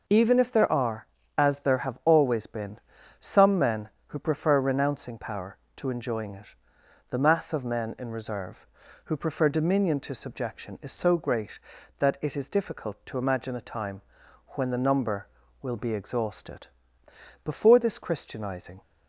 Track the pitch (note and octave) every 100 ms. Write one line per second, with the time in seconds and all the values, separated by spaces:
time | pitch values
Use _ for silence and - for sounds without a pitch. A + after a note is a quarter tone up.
0 | _ G#3+ A3+ B3 B3 A3 - D3+ B2 A2
1 | - _ _ - C#3+ C#3+ C#3 B2+ C#3 A#2+
2 | - D#3+ C3+ A#2 - A2 G2+ G#2 _ -
3 | - _ - - G3 G3 C3 A2 G#2 _
4 | _ D3 - C#3+ D#3+ C#3 C3+ C3+ C#3+ C#3
5 | - A2+ - G#2 F#2 - _ - C3+ B2
6 | A#2+ A2+ G#2+ G2 G#2 - _ _ _ _
7 | _ B2 D3 E3 - D3 B2 A#2+ A2+ -
8 | A#2+ A2+ A2 G#2 F#2 - _ _ - -
9 | - D3+ D#3+ - D#3 D#3 D#3+ G3+ F#3+ C#3+
10 | - C3 C3 - A#2 - - G2+ - -
11 | F3+ F3 D3 A#2 G#2 - - - - _
12 | C#3 - D3 C#3+ C3+ G3+ - - G#2+ -
13 | - C3 C3 C3 C3 B2 - A#2 G#2 G2
14 | _ _ - _ _ - B2+ B2 C3 C#3
15 | A2+ G2+ - _ _ _ C3 A#2+ A#2+ G#2+
16 | - B2 A2 - - - - _ _ _
17 | _ - - - - - G#3+ A#3+ A#3 -
18 | - D#3+ - A2+ G#2 F#2 - F#2+ _ _